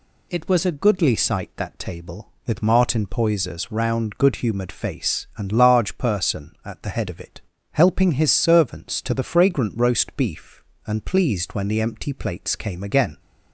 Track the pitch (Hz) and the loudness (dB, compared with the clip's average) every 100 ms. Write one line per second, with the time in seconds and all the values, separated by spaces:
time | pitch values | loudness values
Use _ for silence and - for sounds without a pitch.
0 | _ _ _ 175 - 180 185 147 202 190 | _ _ _ -6 0 2 2 2 2 4
1 | 143 110 - 98 90 - 90 _ - 85 | 2 2 0 -2 -4 -6 -6 _ -8 -6
2 | 85 90 - _ - 110 107 117 123 117 | -8 -12 -12 _ -6 -2 2 4 4 0
3 | 101 - 110 104 90 85 - 107 117 117 | 0 0 0 0 -4 -8 -6 -2 0 0
4 | 113 - 139 - 120 98 92 - 101 80 | -4 2 2 2 -2 -2 -6 -6 -6 -4
5 | - - - - 98 110 123 123 110 - | -6 -6 -10 -8 -2 4 6 6 2 -2
6 | 127 101 - 82 73 _ 101 92 104 117 | -2 0 -2 -6 -10 _ -14 -8 -6 -4
7 | 104 87 - - _ _ _ - 180 185 | -4 -8 -14 -16 _ _ _ 4 4 4
8 | 190 135 156 - - 170 147 80 - - | 2 2 0 0 4 4 4 -4 -10 -8
9 | - 120 120 170 185 147 107 107 120 120 | -4 -4 0 2 2 2 -2 2 0 0
10 | - - 120 76 - - _ _ - 107 | -4 -2 -2 -2 -18 -20 _ _ -4 -4
11 | - 190 170 92 - 104 98 107 113 - | 0 2 2 0 -4 -4 -2 0 -2 -4
12 | - 135 104 90 - - 107 87 101 135 | -8 -4 -6 -6 -8 -6 -6 -6 0 0
13 | 101 73 _ _ _ | 0 -6 _ _ _